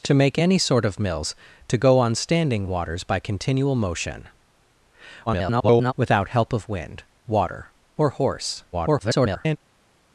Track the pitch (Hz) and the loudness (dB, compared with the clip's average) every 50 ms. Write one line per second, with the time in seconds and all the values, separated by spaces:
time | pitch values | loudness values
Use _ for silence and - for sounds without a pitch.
0 | - - 143 139 139 139 - - 165 180 190 175 - - 139 120 107 107 92 - | 2 2 4 4 4 4 2 2 2 2 2 2 2 2 2 2 2 0 -2 -2
1 | 104 92 85 76 76 - - - - - - - - - - 110 135 131 131 131 | -2 -2 -2 -4 -6 -8 -10 -12 -20 -20 -20 -20 -6 -4 -2 2 4 4 6 6
2 | 123 113 113 - - - 170 170 165 143 120 104 98 92 92 87 85 80 82 87 | 4 2 0 -2 -2 0 0 0 2 0 0 -2 -2 -4 -4 -4 -4 -4 -6 -8
3 | - - 101 92 - - 104 92 - 139 135 131 135 139 135 123 107 90 82 - | -4 -4 -4 -4 -2 -4 -6 -4 -2 -2 0 0 0 0 0 0 0 -2 -2 -4
4 | - - - - - - _ _ _ _ _ _ _ _ _ _ _ _ _ _ | -6 -8 -10 -12 -16 -20 _ _ _ _ _ _ _ _ _ _ _ _ _ _
5 | - - - - - 113 110 87 92 107 117 120 - 107 120 117 123 123 - - | -20 -20 -20 -8 -4 -2 -2 0 0 0 0 2 4 4 4 4 4 0 0 -2
6 | 120 - 123 104 95 - - 120 110 _ - 110 - - 104 87 78 - - 90 | 0 2 2 0 0 0 0 -2 0 _ -4 -6 -6 -6 -8 -8 -8 -10 -14 -18
7 | - _ _ _ _ - 110 104 92 - - - - - _ _ _ _ _ - | -20 _ _ _ _ -2 0 0 0 0 -4 -10 -16 -20 _ _ _ _ _ 0
8 | 151 135 - - 139 113 78 - - - - - - _ - 85 82 151 151 127 | 0 0 0 0 -2 -2 -2 -4 -8 -10 -10 -10 -14 _ -4 -4 0 0 0 0
9 | - 107 - 147 127 110 92 - - 160 151 _ _ _ _ _ _ _ _ _ | 0 0 2 2 2 2 0 -2 -2 -2 -2 _ _ _ _ _ _ _ _ _
10 | _ _ | _ _